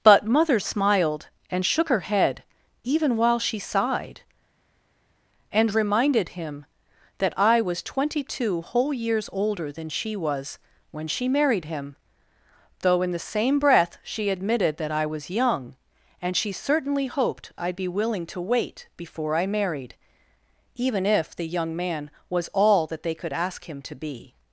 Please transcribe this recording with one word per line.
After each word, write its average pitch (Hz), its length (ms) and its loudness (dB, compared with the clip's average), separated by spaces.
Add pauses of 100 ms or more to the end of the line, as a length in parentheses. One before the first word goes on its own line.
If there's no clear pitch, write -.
But 202 220 10
Mother 262 340 4
smiled 190 680 0 (240)
and 185 120 0
shook - 260 0
her 220 120 2
head, 180 420 0 (420)
even 277 340 2
while 233 200 2
she 226 200 -4
sighed, 202 640 -4 (1300)
and 214 220 2
reminded 220 540 2
him 151 360 -8 (540)
that 185 180 0
I 226 240 4
was 180 220 -2
twenty 294 400 -2
two 190 400 -2
whole 269 300 0
years 226 380 -2
older 196 400 -2
than 160 180 -8
she 214 280 -6
was 143 400 -4 (340)
when 156 160 -6
she 247 220 -2
married 262 360 2
him; 143 300 -6 (840)
though 180 220 4
in 180 80 0
the 175 80 -2
same 247 400 0
breath 254 440 4
she 208 280 -4
admitted 190 480 0
that 151 120 -2
I 156 140 0
was 151 240 -6
young, 180 460 -2 (480)
and 180 120 -2
she 202 180 -4
certainly 277 520 -2
hoped - 500 -2
I'd 180 200 -4
be 185 140 -4
willing 196 360 -2
to 175 160 -8
wait 208 560 -2
before 156 380 -4
I 175 100 2
married, 185 480 -2 (840)
even 226 300 0
if 196 300 0
the 170 120 -6
young 165 300 -2
man 165 320 -4 (220)
was 175 240 -2
all 196 320 4
that 160 160 -8
they 165 100 -2
could 160 200 -6
ask 175 360 -6
him 139 140 -10
to - 120 -12
be. 131 380 -10 (200)